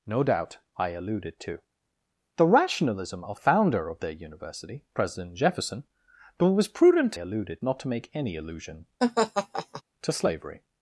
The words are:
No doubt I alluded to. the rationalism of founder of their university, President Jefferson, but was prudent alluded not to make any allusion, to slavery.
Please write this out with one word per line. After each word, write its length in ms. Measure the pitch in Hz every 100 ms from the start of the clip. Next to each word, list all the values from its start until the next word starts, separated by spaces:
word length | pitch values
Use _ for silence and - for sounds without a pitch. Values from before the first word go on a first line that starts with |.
No 180 | - 113
doubt 340 | 139 90 82 - _ -
I 120 | 90
alluded 500 | 87 92 110 82 -
to. 180 | - 82 _ _ _ _ _ _ _ -
the 100 | 170
rationalism 760 | 240 359 - 143 98 92 90
of 160 | 90
founder 540 | 101 - 185 202 104 80
of 100 | 82
their 120 | 82
university, 720 | 80 80 76 80 - 85 127 _
President 420 | - 95 - 87
Jefferson, 480 | 87 156 - - 107 - _ _ _ - _
but 140 | 180
was 160 | 190 202
prudent 500 | - 349 349 254
alluded 500 | - 87 107 101 82
not 160 | 123 131
to 80 | 135
make 220 | 117 -
any 220 | 151 127
allusion, 520 | 80 80 82 - 80 - _ 240 233 214 - - - - - _ _
to 100 | -
slavery. 500 | 156 - 80 73 78 _ _